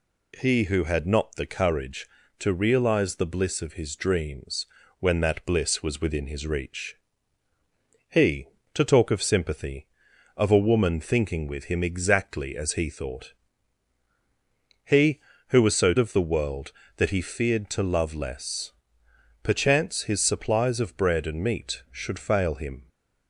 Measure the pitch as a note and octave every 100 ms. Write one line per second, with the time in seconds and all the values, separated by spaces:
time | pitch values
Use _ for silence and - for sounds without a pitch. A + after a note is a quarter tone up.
0 | _ _ _ - B2+ B2 G2+ F#2+ E2 E2+
1 | D#2 G#2+ - - D2+ - F#2 D2+ C2 C2+
2 | - _ _ _ G#2 F2+ G#2+ B2+ A#2+ G#2+
3 | F#2+ - E2+ F2+ F#2+ - D#2+ - D#2 -
4 | F#2+ F2+ D2+ C2+ - - - - _ _
5 | F#2 E2+ E2 D#2 - E2+ C#2 - D#2+ D2
6 | D#2+ D2 C#2+ C#2+ D#2 D2 C2 - - -
7 | _ _ _ _ _ _ _ _ _ _
8 | _ E3+ A2+ C#2 - _ _ - D3 C3
9 | A2 G#2 - G2+ E2 - C#2+ C2+ - _
10 | _ _ _ - G2 G#2 G#2 A2+ F2+ E2
11 | - A#2+ G#2 E2 D2 C#2+ - F2 F2 F2
12 | F2+ G2 - - C#2 B1+ D2+ - D#2+ -
13 | C2+ C2 - _ _ _ _ _ _ _
14 | _ _ _ _ _ _ _ _ - C#3+
15 | D3+ C#3 _ _ _ B2+ G#2+ - F#2+ F2+
16 | A#2 G2+ E2 D#2+ D2 C#2 C#2 - - -
17 | F2+ G2 - - A#2 A2+ G2+ - G2 E2+
18 | D#2+ D#2 C2+ B1 - - - _ _ _
19 | _ _ _ _ - G2+ C3+ C#3+ F3 -
20 | - G2+ - G2 - A2 B2+ A#2 G#2+ -
21 | F#2 D#2+ D#2 D#2 G#2+ G2+ - - _ -
22 | - F#2+ - G2+ F2 C#2 C#2+ C2 - _
23 | _ _